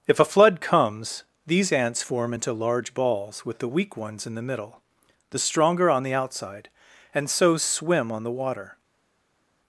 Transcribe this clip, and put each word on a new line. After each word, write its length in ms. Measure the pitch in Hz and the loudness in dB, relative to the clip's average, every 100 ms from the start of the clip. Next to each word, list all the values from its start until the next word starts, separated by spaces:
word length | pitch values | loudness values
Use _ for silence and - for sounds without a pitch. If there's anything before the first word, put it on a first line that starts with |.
| - | 2
If 120 | 151 | 4
a 60 | |
flood 360 | 151 196 214 180 | 4 8 6 6
comes 600 | - 170 117 107 113 - - _ | 2 2 2 -2 -10 -12 -16 _
these 260 | - 175 190 | 0 0 2
ants 300 | 143 120 120 | 0 0 -4
form 360 | - 123 120 | -4 -2 -2
into 200 | 117 131 | -4 -4
large 420 | 110 113 120 113 | -2 -2 -2 -4
balls 520 | - 127 104 104 - 123 | -2 0 0 -4 -10 -10
with 140 | 110 | -6
the 80 | 120 | -4
weak 280 | 147 202 - | -2 -4 -8
ones 300 | 107 107 120 | -10 -10 -10
in 80 | |
the 80 | 113 | -8
middle, 380 | 123 120 104 - _ _ _ _ _ | -6 -8 -10 -16 _ _ _ _ _
the 80 | 135 | -6
stronger 520 | - 160 156 175 180 | -2 2 2 4 2
on 120 | 131 | 2
the 120 | 135 | 0
outside, 560 | 131 131 - 98 101 - _ _ - _ | -2 -2 -8 -12 -14 -20 _ _ -20 _
and 160 | 147 143 | -4 -2
so 280 | - 180 160 | 4 4 4
swim 540 | - - 156 170 113 | -2 -4 0 0 0
on 120 | 110 | -4
the 80 | 117 | -6
water. 460 | 123 131 110 98 - _ _ _ _ _ _ _ _ | -4 -4 -6 -10 -20 _ _ _ _ _ _ _ _